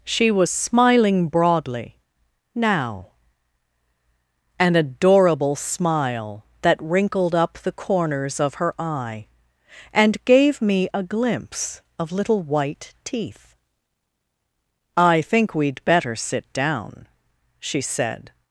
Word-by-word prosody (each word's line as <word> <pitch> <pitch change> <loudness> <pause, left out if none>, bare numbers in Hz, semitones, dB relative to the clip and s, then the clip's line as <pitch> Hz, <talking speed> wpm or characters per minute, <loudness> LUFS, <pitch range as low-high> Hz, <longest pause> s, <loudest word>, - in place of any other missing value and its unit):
She 230 -1 +2
was 185 -5 +2
smiling 235 -7 +4
broadly, 160 -8 -1 0.6
now; 145 - -2 1.5
an 180 -1 +4
adorable 160 0 +4
smile 125 - -3 0.2
that 170 -1 +3
wrinkled 185 +2 0
up 165 0 0
the 185 - -5
corners 150 -8 -3
of 145 -2 -1
her 170 -1 -2
eye, 125 -10 -7 0.7
and 215 0 +3
gave 270 +2 +5
me 195 -3 +1
a 195 - -3
glimpse 220 +6 -4 0.2
of 165 0 -6
little 205 +2 -1
white 150 -2 -4
teeth. - - -9 1.4
"I 170 -2 +5
think 220 +3 0
we'd 145 -3 -2
better 165 -9 +2
sit 110 - -6
down," - - -4 0.5
she - - -4
said. - - -4
170 Hz, 105 wpm, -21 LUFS, 145-200 Hz, 1.5 s, gave